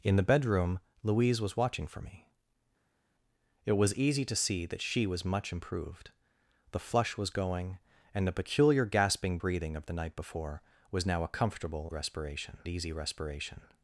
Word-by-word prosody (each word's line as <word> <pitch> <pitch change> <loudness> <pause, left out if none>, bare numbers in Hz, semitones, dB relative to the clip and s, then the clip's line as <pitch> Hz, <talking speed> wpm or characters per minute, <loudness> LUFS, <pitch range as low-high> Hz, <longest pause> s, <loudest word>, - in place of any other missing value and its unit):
In 100 -3 +5
the 100 - +6
bedroom 100 -8 +4 0.2
Louise 115 +2 +4
was 100 -3 -3
watching 120 -9 0
for - - -12
me. - - -16 1.4
It 105 - +3
was 100 0 +5
easy 140 +1 +3
to 115 - -3
see 95 -4 +2
that 85 - -8
she 120 -4 +1
was 90 -1 -3
much 100 0 -2
improved; 85 -1 -8 0.6
the - - -3
flush 120 -1 +1
was 100 -2 -1
going, 90 0 -3 0.3
and 95 -2 0
the 90 +1 -2
peculiar 145 +6 +6
gasping 100 -3 +3
breathing 85 -3 -2
of 75 +1 -8
the 85 - -8
night 80 -1 -5
before 75 -3 -8 0.3
was 90 -2 0
now 85 -3 +1
a 80 - -4
comfortable 80 0 -3
respiration 75 -2 -6
easy 85 -1 -4
respiration. 75 -1 -6
95 Hz, 165 wpm, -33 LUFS, 85-105 Hz, 1.4 s, the